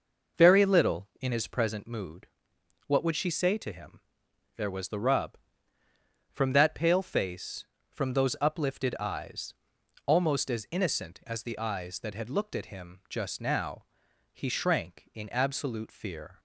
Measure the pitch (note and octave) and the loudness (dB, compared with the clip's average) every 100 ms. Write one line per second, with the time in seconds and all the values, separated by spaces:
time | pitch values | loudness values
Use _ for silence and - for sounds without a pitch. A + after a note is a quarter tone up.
0 | _ _ _ - E3+ G3 G3 F#3+ A2 E2+ | _ _ _ 8 10 10 8 6 6 0
1 | G2+ _ C3 A#2+ - - A2+ G#2 G#2 A#2 | -6 _ -2 -2 -2 0 0 0 -6 -8
2 | F2 E2+ - _ _ _ _ _ - C#3 | -8 -10 -20 _ _ _ _ _ 0 2
3 | E3 D3+ F3+ - F3+ G#3+ - E2+ D#2 - | 2 -2 -4 0 0 0 -6 -10 -14 -18
4 | _ _ _ _ _ - G#2 F#2 F#2 G#2 | _ _ _ _ _ -4 -2 -2 -4 0
5 | A#2+ C3 E2 - _ _ _ _ _ _ | 2 2 0 -10 _ _ _ _ _ _
6 | _ _ _ - C3 C#3 D3+ - E3 F3+ | _ _ _ -2 2 4 2 2 0 0
7 | - B2 F#2+ F2+ - - - _ _ - | 0 -2 -2 -6 -12 -12 -16 _ _ -4
8 | C3 B2+ C3+ - D3+ - C#3+ - B2+ - | -2 2 0 2 -2 0 -4 0 -4 -2
9 | G#2 D#2+ E2 - - _ _ _ _ - | -4 -4 -8 -12 -12 _ _ _ _ -8
10 | - E3 E3+ C#3 - A#2 - F3+ G3 - | 2 4 4 0 0 -4 -2 -2 -2 -2
11 | E2 - - A#2 - - A2 G2 F2+ - | -8 -12 -8 -6 -6 -4 -4 -4 -6 -8
12 | A2 G2 A2+ D#3 G#3 A2+ - F#2+ F2 F2+ | -8 -6 -4 -4 -4 -6 -6 -12 -14 -18
13 | _ A#2 G2 - A#2 C#3 E2 - _ _ | _ -6 -6 -4 -2 -2 -2 -8 _ _
14 | _ _ _ - C3 - F3+ D3 E2+ - | _ _ _ -8 -4 -2 0 0 -2 -16
15 | _ A2+ G#2+ B2 C#3 C#3 C#3 A2 A2 - | _ -12 -6 -2 0 -2 -4 -4 -6 -8
16 | G#2 D#2+ D2+ - | -8 -8 -10 -14